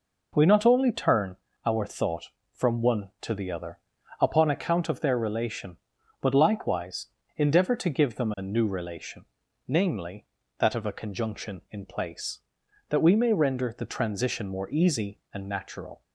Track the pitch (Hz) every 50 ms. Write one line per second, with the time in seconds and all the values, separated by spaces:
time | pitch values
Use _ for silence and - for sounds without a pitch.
0 | _ _ _ _ _ _ - 156 151 175 208 208 - 233 247 254 269 254 - -
1 | - 160 127 110 98 92 92 _ _ _ _ _ _ 117 113 113 104 - - -
2 | 117 90 82 87 - - _ _ _ _ _ - - 120 120 120 113 123 117 107
3 | 98 95 _ _ - - 110 95 98 92 87 82 82 85 82 _ _ _ _ _
4 | _ _ - _ 135 - - 156 160 151 139 - - - 170 175 156 - 139 -
5 | - 139 127 120 113 107 107 113 120 113 - - - 92 85 _ _ _ _ _
6 | _ _ _ _ - 135 123 139 151 185 220 214 - 120 92 87 87 92 - -
7 | - _ _ _ _ _ _ - 147 147 139 175 185 - 247 214 - 185 131 -
8 | 147 123 117 - 120 110 107 - 95 95 104 117 113 104 95 90 87 87 85 80
9 | - - - 90 - _ _ _ _ _ _ _ _ - 131 170 202 185 127 95
10 | 85 87 95 104 _ _ _ _ _ _ _ _ 123 110 - 117 107 107 - -
11 | - 107 98 104 113 110 101 - - - 95 90 _ _ - 101 95 - - -
12 | 95 85 82 - - - - _ _ _ _ _ _ _ _ _ _ _ - 147
13 | 151 165 202 220 240 233 220 170 151 135 131 127 131 117 113 - 120 - - -
14 | 123 107 104 98 123 120 - - 107 95 95 95 95 - 135 156 175 180 143 123
15 | 104 101 101 _ _ _ - 101 98 98 101 95 - - - 101 82 80 85 _
16 | _ _